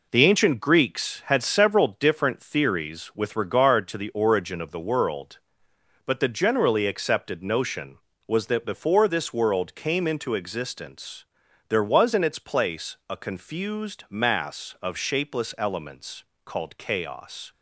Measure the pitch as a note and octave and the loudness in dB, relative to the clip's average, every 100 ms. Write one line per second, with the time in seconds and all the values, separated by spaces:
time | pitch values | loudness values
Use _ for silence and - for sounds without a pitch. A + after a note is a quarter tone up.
0 | _ A#2+ D#3 G3+ F#3+ A#2+ C#3 E3 C#3 - | _ 6 6 6 4 2 4 4 4 -2
1 | - - - C#3 - - G#3 G#3 C3+ G2 | -8 -10 0 0 2 4 4 6 2 2
2 | D3 D3+ C#3 - - D3 C#3 F2+ D#2 E2 | 0 2 -2 -2 -4 0 2 0 -4 -10
3 | - - G#2 A2 F#2 B2 C3+ A#2 F#2+ G#2 | -14 -6 -4 -2 0 4 6 4 0 -8
4 | G#2 G#2 A2 G#2+ F2 F2 E2 E2+ F2 B2 | -8 0 4 2 0 -8 -6 -8 -2 0
5 | F#2+ D2 C#2 - _ _ _ _ _ _ | 0 -2 -12 -20 _ _ _ _ _ _
6 | - C3 C3+ A2 F#3+ C4 D3 A2 G2+ F#2+ | -6 -2 -2 0 0 2 2 2 0 -2
7 | - A2 - E2+ F#2+ A2+ B2+ - C#2 C2+ | -2 -2 -2 -8 -2 -2 -2 -6 -12 -18
8 | _ _ - A2 G#2+ A#2 G#2 G2 D#3 F#3+ | _ _ -2 -2 0 -2 -2 -4 2 4
9 | G#3+ E3 - A#2+ A2+ F#2+ F2+ - D3+ F3+ | 4 0 -4 0 2 2 -2 -6 -4 -2
10 | E3 D#3 - G#2+ E2+ A#2 - - C#2+ C#2 | -2 -4 -4 -4 -4 -8 -8 -10 -14 -14
11 | - - _ _ _ _ _ A2 G#2 D3 | -18 -18 _ _ _ _ _ 0 4 4
12 | A#3 G#3+ D#3+ - - C3+ G2+ D#2+ - - | 4 2 0 -2 -2 0 0 -2 -10 -14
13 | - F#2+ - F#2 - D#3+ G3+ G#3+ G#3+ - | -12 -8 -6 -8 -8 -8 -6 -6 -8 -12
14 | - G2+ A#2+ G2+ D2 - - - F#2 F2+ | -12 -2 0 0 -4 -10 -14 -8 -8 -6
15 | - C#3 C#3+ B2 A2+ - G#2 F2+ D2 C2 | -4 -4 -4 -6 -6 -4 -4 -4 -8 -16
16 | - - _ _ - F#2+ F#2+ - - G2 | -16 -16 _ _ -8 -8 -8 -12 -6 -6
17 | D#2+ B1 - - - _ | -6 -12 -14 -16 -18 _